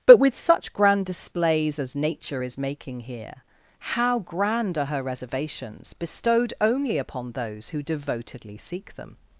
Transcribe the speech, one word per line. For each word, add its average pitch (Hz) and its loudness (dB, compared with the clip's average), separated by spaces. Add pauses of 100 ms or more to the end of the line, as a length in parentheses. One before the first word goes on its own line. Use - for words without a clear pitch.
But 247 12
with 262 4
such - 4
grand 202 2
displays 160 2
as 131 -2
Nature 147 -4
is 127 -6
making 135 -8
here, 117 -14 (360)
how 240 -2
grand 202 -4
are 147 -2
her 139 -4
reservations, 131 -8
bestowed 233 0
only 233 0
upon 123 -6
those 110 -8
who 147 -6
devotedly 131 -8
seek - -4
them! 110 -16 (240)